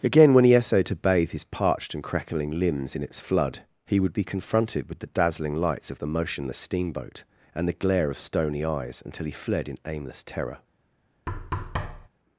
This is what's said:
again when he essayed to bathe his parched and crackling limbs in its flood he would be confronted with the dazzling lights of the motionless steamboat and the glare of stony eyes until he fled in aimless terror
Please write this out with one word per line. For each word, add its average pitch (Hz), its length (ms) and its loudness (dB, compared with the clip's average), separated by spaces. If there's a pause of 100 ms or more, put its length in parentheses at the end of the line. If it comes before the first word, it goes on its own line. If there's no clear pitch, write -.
again 143 300 8
when 127 120 8
he 123 100 10
essayed 113 320 4
to 95 80 -2
bathe 87 360 2
his 80 120 -8
parched - 500 -2
and 76 100 -6
crackling 78 560 -4
limbs 71 360 0
in 71 80 -4
its - 160 -8
flood 76 400 -2 (260)
he 101 140 2
would 95 140 0
be 104 100 -2
confronted 101 640 -2
with 85 80 -10
the - 140 -14
dazzling 80 440 0
lights 82 360 -2
of - 80 -10
the 76 80 -6
motionless 76 500 -4
steamboat 85 680 -6 (300)
and 87 140 -2
the 85 60 -2
glare 92 340 2
of 67 100 -6
stony 76 460 -2
eyes 69 400 -4
until - 220 -8
he 76 60 -4
fled 82 360 -4
in 69 180 -10
aimless 73 360 -8
terror 67 360 -8 (1800)